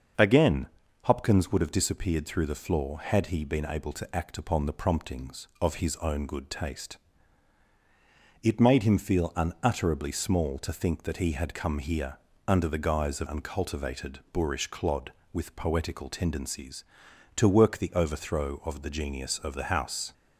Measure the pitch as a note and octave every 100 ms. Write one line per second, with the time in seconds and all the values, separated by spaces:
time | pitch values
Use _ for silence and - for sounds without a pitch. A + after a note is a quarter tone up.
0 | _ - G#2 C3+ D3+ C#2 - _ _ _
1 | - B2 - G2 F2 F#2+ E2 G2 - -
2 | - D#2+ D2+ - D2+ D2 - E2 C#2 D2+
3 | - G#2 - E2+ C#2+ D#2 D2 D#2 D2 -
4 | - F#2 - - - D#2+ D2 - G2+ D#2+
5 | - C2 C2 - - _ E2+ - E2+ -
6 | E2 D2 C#2+ D2 C2+ - D2+ B1+ - -
7 | _ _ _ _ _ _ _ _ _ _
8 | _ _ _ _ A2+ G#2+ A#2+ C3+ G#2 G2
9 | - F#2 E2 - E2 - A#2+ - F2 D2
10 | C#2+ - - F2 D2+ C2+ - D#2+ F2+ D#2+
11 | - D#2+ F2+ D2 D#2 - F2 D2 C2+ D#2+
12 | C2+ - _ _ - F#2 E2 D#2 D#2+ D#2
13 | D2 C#2 - D2 - - F2 D2 C#2 C2
14 | C2 C2+ _ F2 D#2 C2+ - - F2+ C#2+
15 | B1+ _ _ F2 - - E2+ E2 E2+ D#2+
16 | C2+ - F2 D2+ C2+ - C2 - _ -
17 | - - _ - G#2+ G2+ G#2+ - F2+ F2
18 | E2 D2+ - D#2+ C#2 C#2+ E2 D2 C#2+ D2+
19 | C#2+ C2+ C2 - D2+ C2+ - F2+ A#1+ -
20 | - _ _